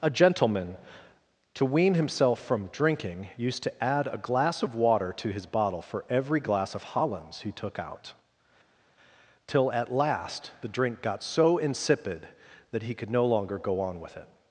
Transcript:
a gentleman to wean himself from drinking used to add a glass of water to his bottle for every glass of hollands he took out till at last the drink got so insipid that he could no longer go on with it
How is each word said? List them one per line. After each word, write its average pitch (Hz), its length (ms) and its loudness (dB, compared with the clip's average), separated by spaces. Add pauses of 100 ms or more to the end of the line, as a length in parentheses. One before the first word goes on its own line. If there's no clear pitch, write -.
a 160 60 4
gentleman 110 680 4 (760)
to - 100 0
wean 160 300 4
himself 143 460 2
from 104 300 -2
drinking 98 580 -2 (100)
used 120 260 -2
to - 200 -4
add 135 260 0
a - 80 -6
glass 127 460 0
of 123 100 -4
water 110 440 2
to 107 140 -4
his 95 140 -6
bottle 95 380 -2
for - 260 -8
every 135 300 0
glass 101 340 0
of 101 100 -8
hollands 98 580 -4
he 104 100 -6
took - 260 -8
out - 360 -10 (1300)
till 131 240 2
at 117 200 -2
last 127 600 -2 (100)
the 120 60 -8
drink 120 340 -2
got 101 220 -4
so 165 340 4
insipid 135 720 0 (440)
that 110 120 -4
he 117 100 -6
could 107 160 -8
no 123 160 2
longer 101 320 0
go 95 220 -2
on 92 200 -4
with 80 160 -14
it - 120 -14 (240)